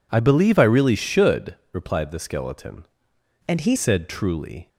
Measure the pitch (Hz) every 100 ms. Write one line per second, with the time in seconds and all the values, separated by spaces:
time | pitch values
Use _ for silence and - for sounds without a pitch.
0 | _ 113 117 143 202 185 113 120 139 104
1 | - - 190 73 - - _ 92 - 90
2 | 73 80 - 73 65 71 - - - _
3 | _ _ _ _ - 170 160 254 - 95
4 | 80 - 92 82 60 90 -